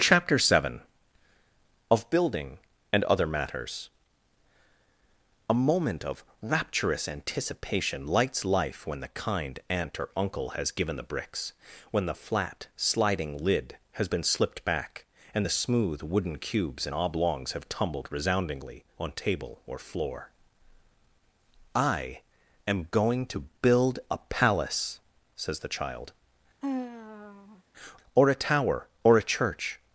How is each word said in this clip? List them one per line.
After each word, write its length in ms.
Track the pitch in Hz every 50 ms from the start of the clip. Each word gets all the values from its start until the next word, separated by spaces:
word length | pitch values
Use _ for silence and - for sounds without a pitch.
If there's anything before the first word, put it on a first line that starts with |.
CHAPTER 380 | - - 190 175 - - 156 123
seven 420 | - - - 80 71 67 60 58 - _ _ _ _ _ _ _ _ _ _ _ _ _ _ _ _ _ _ _ _ _
Of 180 | 117 107 - _
Building 480 | 165 170 175 147 101 80 71 67 - - _ _ _ _ _ _
and 120 | - 101 -
Other 240 | - 98 90 87
Matters 640 | 80 78 73 69 - - 64 58 - - - - - _ _ _ _ _ _ _ _ _ _ _ _ _ _ _ _ _ _ _ _ _ _ _ _ _ _ _ _ _ _ _
A 60 | - 117
MOMENT 500 | 120 127 143 165 185 170 120 85 76 -
of 200 | 71 65 - - _ _ _
rapturous 680 | - 110 151 - - - - - - 92 76 - -
anticipation 1000 | - 73 73 - - - 139 - - - - - - - 95 - - - 69 69
lights 360 | 73 82 110 127 131 - - -
life 440 | 95 95 92 82 67 - - -
when 140 | 80 76 69
the 80 | 65 -
kind 500 | _ - - 113 104 87 73 67 65 - _ _
aunt 300 | 90 90 85 - - -
or 100 | - - _
uncle 320 | 92 98 98 - 87 - - -
has 140 | 73 71 -
given 240 | - - 87 78 76
the 80 | 65 62
bricks, 500 | - 71 67 - - - - - - _ _ - - - - - -
when 160 | - 107 92
the 80 | 85
flat, 560 | 76 - - - 113 104 92 - - _ - - _
sliding 680 | - - - - 113 110 104 101 85 80 76 71 71
lid 320 | 76 95 95 76 65 - - - _ _ _
has 120 | - 107
been 160 | 87 - 87
slipped 400 | 82 - - - 110 - - -
back, 400 | _ 90 82 76 - - _ - - _ _ _ - - -
and 100 | 107
the 80 | 101 87
smooth 520 | - - - - 120 120 110 87 78 71
wooden 340 | - 80 87 104 87 90 78
cubes 500 | 73 - - - 107 92 73 65 - -
and 80 | 71
oblongs 600 | 71 78 87 87 80 80 85 85 76 67 64 -
have 180 | - - - _
tumbled 380 | - - 107 90 76 69 69 -
resoundingly 760 | 73 73 73 92 92 95 92 76 73 67 67 64 62 - _ _ _ -
on 120 | 87 78
table 500 | - - - 107 95 73 67 60 57 - _
or 100 | - 64
floor. 540 | 67 - - - 90 78 69 64 60 - - _ _ _ _ _ _ _ - - - _ _ _ _ _ _ _ _ _ _ _ _ _ _ _ - - - _
"I 460 | 120 139 143 104 76 64 64 67 - _ _ _ _ _ _ _ _ _
am 220 | 104 101 95 80 -
going 380 | - 110 104 117 123 127 127
to 200 | - - 98 71 - _ _
build 380 | - 123 120 123 127 131 127 - - _
a 80 | -
palace," 840 | - - _ - - 127 117 101 87 67 - - - - - - - _ _ _ _ _ _ _
says 240 | - - - 78 -
the 100 | - -
child. 440 | - - - 69 62 58 57 - - _ _ _ _ _ _ _ _ _ - 277 262 254 254 240 233 233 220 214 220 208 208 208 202 202 202 202 214 185 _ _ _ - - - - - _ - _
Or 140 | 127 139
a 80 | 139 135
tower 540 | - - - 151 147 131 98 71 60 - _ _ _
or 140 | _ 113 117
a 80 | 110 -
church. 560 | - - - 131 104 82 - - - - - _ _